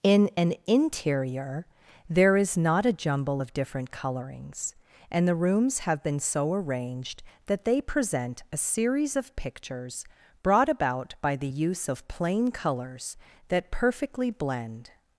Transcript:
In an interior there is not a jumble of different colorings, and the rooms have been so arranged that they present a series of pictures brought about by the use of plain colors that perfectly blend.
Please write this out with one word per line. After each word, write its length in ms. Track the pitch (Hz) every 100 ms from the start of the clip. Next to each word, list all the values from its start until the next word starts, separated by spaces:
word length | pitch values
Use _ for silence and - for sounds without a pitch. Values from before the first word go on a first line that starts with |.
In 280 | 196 202 202 -
an 160 | 170 -
interior 1000 | - 240 311 - 156 139 131 127 135 139 - _ _ - -
there 280 | 165 190 196
is 200 | 196 175
not 280 | 165 170
a 80 | 233
jumble 500 | 160 160 143 139 139
of 140 | 131
different 380 | - 131 135 127
colorings, 840 | - 135 127 131 127 135 - - - _ _ -
and 180 | 175 180
the 60 |
rooms 460 | 170 175 202 254 -
have 240 | - 156
been 160 | 156 143
so 320 | - 151 147
arranged 720 | 196 160 127 123 127 127 - - _ -
that 180 | 202
they 160 | - 262
present 640 | - 294 233 135 123 123 -
a 60 | 254
series 580 | - - 226 277 294 277
of 180 | - -
pictures 680 | 131 - - 127 123 - - _ _ _
brought 260 | 185 202 285
about 460 | 277 135 127 - -
by 140 | 147 139
the 120 | 139
use 420 | 135 160 185 -
of 180 | 127 -
plain 420 | - 175 202 247
colors 680 | - 165 127 127 127 - - - - -
that 220 | 180 180
perfectly 600 | - 240 240 277 - 247
blend. 600 | 220 143 127 113 113 120 _ _